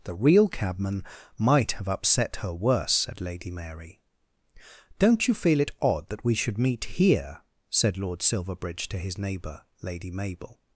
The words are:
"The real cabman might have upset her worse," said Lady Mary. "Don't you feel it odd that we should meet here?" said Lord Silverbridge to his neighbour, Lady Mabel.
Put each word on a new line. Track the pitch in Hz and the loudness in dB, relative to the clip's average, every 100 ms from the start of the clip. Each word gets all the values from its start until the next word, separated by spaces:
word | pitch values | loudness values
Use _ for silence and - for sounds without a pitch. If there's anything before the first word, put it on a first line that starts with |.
"The | - | -10
real | 90 131 190 214 | 2 6 8 6
cabman | - 95 92 98 98 - - - - | 2 -4 -2 -2 -2 -6 -18 -20 0
might | 110 143 107 | 4 4 2
have | - 98 | -4 -4
upset | 98 - - 113 - | -2 0 2 0 -4
her | 98 | -6
worse," | 85 113 117 78 | -2 2 2 2
said | - - 90 | -2 -2 -6
Lady | 90 87 90 | -8 -8 -8
Mary. | 87 82 80 82 - _ _ _ _ _ - - - _ - | -8 -10 -12 -16 -20 _ _ _ _ _ -20 -20 -20 _ 2
"Don't | 208 226 - | 4 4 2
you | |
feel | 220 175 147 | 2 4 4
it | 147 - | 2 0
odd | 135 80 - | 0 0 -4
that | 104 | -4
we | 120 | 0
should | 110 - 101 | 0 0 0
meet | 127 120 | 0 0
here?" | - - 196 107 69 71 _ _ _ | -6 2 4 4 0 -14 _ _ _
said | - 110 92 | 0 0 0
Lord | 95 87 | -6 -2
Silverbridge | - 107 90 90 87 85 - | -2 -2 -4 -6 -6 -8 -8
to | 95 | -6
his | 92 90 | -6 -6
neighbour, | 98 95 82 76 _ _ | -6 -6 -8 -14 _ _
Lady | 95 87 90 | -8 -8 -8
Mabel. | 90 98 90 - - _ | -6 -6 -8 -14 -18 _